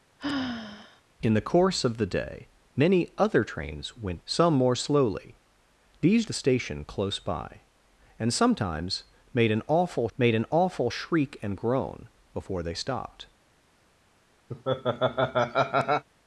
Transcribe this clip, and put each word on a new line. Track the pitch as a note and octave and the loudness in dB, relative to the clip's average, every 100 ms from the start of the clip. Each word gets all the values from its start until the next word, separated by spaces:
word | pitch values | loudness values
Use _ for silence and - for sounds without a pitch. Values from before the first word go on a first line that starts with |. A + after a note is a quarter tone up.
| _ _ C#4+ C#4 B3+ A#3 A3 G#3 - _ _ _ | _ _ -4 -4 -4 -6 -12 -16 -20 _ _ _
In | A2+ | 2
the | G#2+ | 2
course | - F3 F#3+ F3 | 4 4 4 2
of | B2+ A2+ | -2 0
the | G2 | -2
day | D#2 A#1+ - - _ _ | -2 -4 -12 -18 _ _
many | - D#3+ F#3 - - | 2 4 4 2 0
other | G#3+ D3 | 2 2
trains | A2 - D2+ D2+ - | 0 -6 -8 -8 -12
went | - G2+ E2 | -8 -8 -8
some | - - E3+ | -4 2 4
more | C#3+ B2+ | 4 2
slowly; | B2 - D3 B2+ - - - _ _ _ _ _ _ | 2 0 2 2 -2 -10 -20 _ _ _ _ _ _
these | D#3+ A3+ G#3 | 2 2 0
the | |
station | - C#3 B2+ - D2 | -2 0 0 -2 -8
close | D2 - G2 - | -8 -4 -4 -4
by, | - D#2 G1+ - _ _ _ _ _ - | -6 -6 -8 -14 _ _ _ _ _ -2
and | A2+ | -2
sometimes | - A#3+ A3+ F#2+ D#2 F2 - - _ _ | 2 2 2 -2 -2 -4 -8 -10 _ _
made | A#2+ A2+ | 2 2
an | A2 - | 2 0
awful | D#3+ F3 - A2+ - | 0 0 -2 -4 2
made | A#2+ | 2
an | A2 A2+ | 2 2
awful | D#3 F3+ - A#2+ | 2 0 0 -4
shriek | - - E3+ C3+ - | -4 -2 0 0 -4
and | G#2 | -8
groan | F#2+ A2+ B2+ C#2+ G1+ - _ _ | -4 0 0 -2 -10 -18 _ _
before | - - F#2 | -12 -6 -6
they | E2+ | -4
stopped. | E2 - B2 - - - _ _ _ _ _ _ _ _ _ _ _ _ - C3+ B2+ B2 A#2 B2+ B2+ C3 B2+ A#2 B2+ C#3 C3+ C3 C#3+ - _ | -6 -6 -6 -8 -14 -20 _ _ _ _ _ _ _ _ _ _ _ _ -6 -2 0 -2 0 0 0 0 0 0 0 0 0 0 -2 -4 _